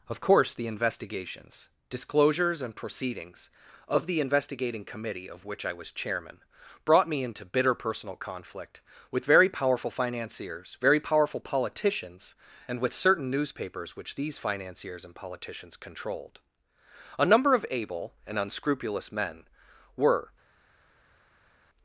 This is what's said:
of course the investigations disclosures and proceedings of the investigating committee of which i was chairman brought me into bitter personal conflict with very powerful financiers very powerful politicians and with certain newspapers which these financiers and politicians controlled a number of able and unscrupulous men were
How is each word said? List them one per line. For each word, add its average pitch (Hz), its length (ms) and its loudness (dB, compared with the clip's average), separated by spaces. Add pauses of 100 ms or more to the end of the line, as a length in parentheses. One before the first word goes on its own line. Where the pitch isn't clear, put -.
of - 120 -8
course 185 340 6
the 117 140 -6
investigations 107 1000 -6 (200)
disclosures 151 720 2
and 117 140 -6
proceedings 104 760 -8 (380)
of 156 200 0
the 170 120 0
investigating 127 640 -2
committee 104 440 -8
of 92 160 -14
which 101 200 -8
i 92 80 -2
was 87 180 -12
chairman 90 500 -8 (440)
brought 165 220 6
me 151 160 -2
into 113 220 -8
bitter 127 300 2
personal 107 400 -6
conflict 90 680 -10 (300)
with 127 140 -2
very 170 240 8
powerful 127 420 0
financiers 113 920 -6
very 143 180 6
powerful 151 400 2
politicians 113 920 -2 (360)
and 123 120 -4
with - 140 0
certain 170 360 2
newspapers 110 680 -6
which - 180 -12
these 143 240 -6
financiers 92 680 -6
and 87 100 -18
politicians 90 640 -12
controlled - 640 -10 (760)
a 147 80 4
number 254 280 8
of 214 160 0
able 104 440 -4 (120)
and 107 120 -2
unscrupulous 104 720 -2
men 87 360 -4 (500)
were 127 340 4 (1500)